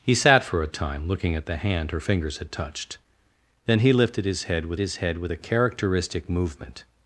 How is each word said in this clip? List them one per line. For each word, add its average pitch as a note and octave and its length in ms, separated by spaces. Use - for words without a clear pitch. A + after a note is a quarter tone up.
He B2+ 120
sat C3+ 280
for E2+ 200
a D#2 40
time D2 400
looking F2+ 280
at D#2 100
the E2 120
hand E2 340
her E2 80
fingers D#2+ 400
had - 120
touched; - 460
then A2+ 140
he C3 140
lifted A#2 320
his F#2+ 180
head E2 220
with E2+ 140
his G2 180
head E2+ 220
with E2+ 140
a E2 60
characteristic G2 920
movement. - 560